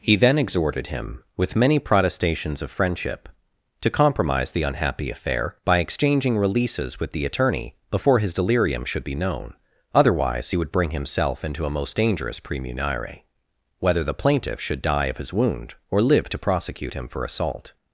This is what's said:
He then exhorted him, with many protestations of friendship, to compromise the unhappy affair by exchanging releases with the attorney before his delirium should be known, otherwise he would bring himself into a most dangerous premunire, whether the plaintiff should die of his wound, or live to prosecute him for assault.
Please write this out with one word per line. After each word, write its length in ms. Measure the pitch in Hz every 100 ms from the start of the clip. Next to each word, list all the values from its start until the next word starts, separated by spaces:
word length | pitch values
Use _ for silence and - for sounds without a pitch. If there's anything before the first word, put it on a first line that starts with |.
He 140 | -
then 240 | 104 120 151
exhorted 480 | 131 90 78 67 -
him, 360 | 65 55 55 _ -
with 180 | 92
many 220 | 110 127 151
protestations 840 | - 101 92 - 85 80 78 73
of 80 | 71
friendship, 580 | - 92 85 - - - _ _ _ _ _
to 100 | -
compromise 580 | - 147 131 82 65 64
the 140 | 85
unhappy 480 | 71 69 73 - 69
affair 460 | - - 60 60 _
by 140 | - 87
exchanging 640 | 85 - 147 143 131 110
releases 600 | 101 107 123 - 65 -
with 120 | 78
the 140 | 78
attorney 500 | 69 - 131 71 58 _ _
before 260 | 98 143 123
his 160 | 104
delirium 500 | 90 92 120 92 62
should 200 | 64 -
be 100 | 67
known, 400 | 69 92 67 52 - _ _ _
otherwise 580 | 131 131 82 65 60 -
he 80 | 90
would 140 | 78
bring 200 | 92 82
himself 520 | 73 71 - 73 67
into 220 | 78 71 76
a 40 |
most 280 | 73 71 -
dangerous 420 | 113 98 60 -
premunire, 840 | - 69 64 62 71 64 52 - _ _ _ _ _ _
whether 220 | 92 85
the 120 | 73
plaintiff 460 | 71 143 143 - 57
should 220 | - 71
die 260 | 80 73 69
of 100 | 64
his 160 | 69
wound, 400 | 95 123 64 58 - _
or 120 | 98
live 280 | 123 131 -
to 80 | -
prosecute 560 | - 90 - 71 65
him 160 | 69 62
for 160 | 69 62
assault. 480 | - 80 - - _ _